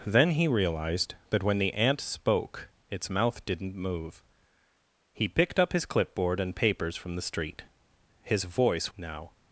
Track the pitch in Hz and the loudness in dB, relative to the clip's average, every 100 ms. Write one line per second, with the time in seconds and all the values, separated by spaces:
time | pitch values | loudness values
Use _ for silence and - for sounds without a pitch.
0 | - 110 165 156 165 117 90 80 80 87 | 4 4 4 4 2 4 2 0 -2 -2
1 | - - _ 104 98 101 98 - 117 143 | -4 -8 _ 0 2 2 0 2 0 0
2 | - - - 98 - - - _ _ 98 | -6 -4 0 0 0 -12 -16 _ _ -10
3 | - 95 117 - - 85 95 95 92 87 | -4 0 0 -2 -6 -4 -6 -6 -4 -4
4 | 80 - _ _ _ _ _ _ _ _ | -6 -14 _ _ _ _ _ _ _ _
5 | _ - 104 - 175 - 180 175 - 113 | _ -4 -2 2 2 2 2 0 0 0
6 | 92 - 90 92 92 - 113 95 82 - | 0 0 0 0 -2 2 2 2 -4 -6
7 | 87 87 - - 78 - - _ _ _ | -8 -6 -6 -6 -6 -8 -20 _ _ _
8 | _ _ - 104 90 107 123 82 - - | _ _ -2 -2 0 2 2 2 -4 -8
9 | 82 78 78 _ _ | -10 -10 -12 _ _